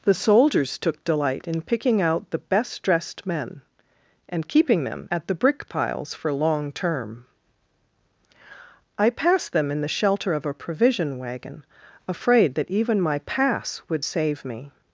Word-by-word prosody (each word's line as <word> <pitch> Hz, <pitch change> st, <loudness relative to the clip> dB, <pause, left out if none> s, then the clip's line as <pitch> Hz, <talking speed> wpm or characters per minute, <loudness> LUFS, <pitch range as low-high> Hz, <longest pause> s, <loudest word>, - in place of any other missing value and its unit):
The 195 Hz, -, +5 dB
soldiers 210 Hz, -, +4 dB
took 160 Hz, -2 st, -3 dB
delight 150 Hz, -2 st, -1 dB
in 165 Hz, -1 st, -2 dB
picking 230 Hz, +2 st, +1 dB
out 165 Hz, -1 st, 0 dB
the 160 Hz, -, -2 dB
best 210 Hz, +6 st, -1 dB
dressed 170 Hz, +1 st, -1 dB
men 150 Hz, -7 st, -5 dB, 0.7 s
and 165 Hz, -3 st, -4 dB
keeping 245 Hz, -, +4 dB
them -, -, -7 dB
at 170 Hz, -2 st, -3 dB
the 190 Hz, -, 0 dB
brick 270 Hz, -, +1 dB
piles -, -, -3 dB
for 155 Hz, -, -3 dB
long 150 Hz, 0 st, 0 dB
term. 125 Hz, -, -4 dB, 1.7 s
I 210 Hz, +3 st, +5 dB
passed 350 Hz, +9 st, +1 dB
them 145 Hz, -1 st, +1 dB
in 150 Hz, +1 st, -2 dB
the 150 Hz, -, -2 dB
shelter 195 Hz, 0 st, +1 dB
of 150 Hz, -1 st, -3 dB
a 145 Hz, -, -2 dB
provision 165 Hz, -, 0 dB
wagon, 125 Hz, +3 st, -9 dB, 0.4 s
afraid 185 Hz, -, +3 dB
that 150 Hz, +2 st, -2 dB
even 215 Hz, 0 st, +1 dB
my 150 Hz, -4 st, 0 dB
pass 265 Hz, -, -1 dB
would 155 Hz, -3 st, -1 dB
save 150 Hz, -1 st, -2 dB
me. 130 Hz, +3 st, -9 dB
165 Hz, 155 wpm, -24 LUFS, 145-205 Hz, 1.7 s, The